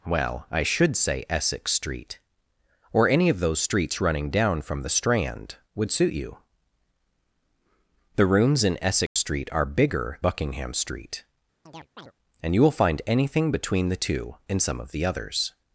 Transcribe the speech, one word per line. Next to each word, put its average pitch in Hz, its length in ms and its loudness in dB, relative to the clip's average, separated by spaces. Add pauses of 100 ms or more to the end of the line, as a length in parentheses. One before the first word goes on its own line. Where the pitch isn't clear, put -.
Well, 67 460 -2
I 78 120 0
should - 340 2
say 67 320 0
Essex - 440 -2
Street, - 460 -6 (720)
or 113 160 6
any 165 220 4
of 101 100 0
those 80 220 0
streets - 400 0
running 76 280 0
down 95 320 2
from 71 200 -6
the 65 80 -6
Strand, 73 680 0 (200)
would 107 160 -2
suit 175 220 2
you. 65 240 -8 (1800)
The 101 100 6
rooms 110 380 4
in 92 180 2
Essex - 380 0
Street 69 320 -2
are 78 140 2
bigger 69 540 0
Buckingham 67 540 -2
Street, - 520 -8 (1200)
and 165 100 0
you 113 80 4
will 151 100 6
find 85 360 2
anything 139 440 0
between 92 380 0
the 92 80 -2
two 60 380 -4 (140)
in 98 100 0
some 62 220 -2
of 64 100 -12
the 76 140 -2
others. - 480 -4 (220)